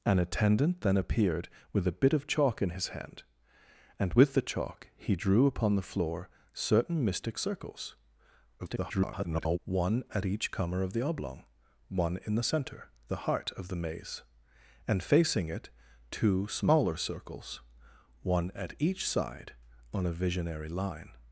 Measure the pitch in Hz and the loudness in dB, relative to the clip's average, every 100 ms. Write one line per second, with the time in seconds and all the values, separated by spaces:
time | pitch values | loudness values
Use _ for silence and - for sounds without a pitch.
0 | - 95 87 - 104 107 156 175 101 101 | 4 4 2 2 4 4 2 2 2 2
1 | - - 98 82 - - - 104 90 87 | 2 2 2 2 -6 -18 -2 0 0 2
2 | 131 147 - - 139 - 95 87 - - | 2 2 0 2 2 2 -2 -2 -6 -8
3 | - - - _ _ _ - - - - | -12 -16 -20 _ _ _ -20 -20 -20 -2
4 | 95 113 143 139 - - 65 - - _ | 2 6 6 6 0 -4 -6 -8 -20 _
5 | - 90 95 101 139 - 104 101 - 101 | -2 0 4 4 4 2 2 2 0 -2
6 | 80 85 87 _ _ - - 107 - 170 | -2 -4 -8 _ _ -10 2 2 2 0
7 | 113 92 - - 196 202 - - - - | 0 -2 -6 -4 -6 -6 -10 -12 -16 -16
8 | _ _ _ _ _ _ 92 - 87 95 | _ _ _ _ _ _ -6 -4 -2 0
9 | 92 - 90 80 80 85 - 92 87 117 | 0 -2 -4 -2 0 -2 -2 0 2 0
10 | - 101 92 104 - - 87 92 95 113 | -2 -4 -2 -4 -4 -4 -2 -2 -2 -2
11 | 135 151 67 65 - _ _ _ _ 92 | -2 -4 -6 -10 -18 _ _ _ _ 0
12 | 85 87 - 107 - 156 131 - - _ | 0 0 -2 -2 0 -2 -2 -12 -18 _
13 | - 92 - 139 - - 90 87 82 82 | -8 -4 -2 -2 -4 -10 -6 -4 -4 -6
14 | - - - _ _ _ - - - 98 | -10 -14 -16 _ _ _ -20 -12 -2 -2
15 | - 151 160 110 80 87 - - - - | 4 4 4 0 -2 -6 -10 -20 -20 -20
16 | - - 107 95 101 - 98 156 101 80 | -14 0 2 2 -2 -2 4 4 2 -2
17 | - 82 - 80 - - - - - - | -6 -8 -10 -12 -12 -14 -16 -20 -20 -20
18 | _ _ 92 90 87 101 92 - 160 190 | _ _ 0 0 0 -6 -8 -2 -2 0
19 | - - 64 65 - - - - - 98 | -2 -2 -2 -8 -16 -18 -20 -20 -6 -2
20 | 90 85 90 90 85 78 78 87 98 78 | -2 0 0 0 -4 -6 -6 -4 -4 -6
21 | - - - | -14 -20 -20